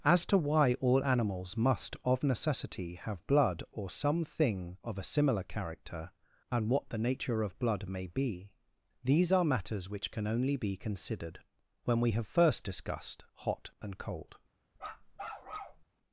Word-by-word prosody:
As 175 0 +6
to 200 - +7
why 150 -5 +4
all 130 +1 +4
animals 105 -8 0
must 120 +2 +1
of 125 +1 +2
necessity 125 - 0
have 95 0 -8
blood 140 -1 +4
or 100 -3 -6
some 150 +3 +2
thing 95 - -1
of 115 -4 -6
a 95 - -5
similar 135 -8 +3
character, 85 -1 -8 0.4
and 120 -2 0
what 140 - +1
the 115 - -5
nature 120 -1 0
of 100 -4 -6
blood 110 -6 -1
may 95 0 -6
be, 100 -2 -4 0.5
these 165 +8 +4
are 185 -2 +5
matters 105 - -1
which 105 -1 -3
can 110 - -5
only 125 +6 +1
be 105 -7 -3
considered, 90 -4 -3 0.4
when 120 -1 +2
we 120 0 +3
have 115 +1 -1
first 170 - +4
discussed 90 -6 -3
hot - - -5
and 100 -3 -10
cold. - - -9
115 Hz, 155 wpm, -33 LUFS, 95-135 Hz, 0.5 s, to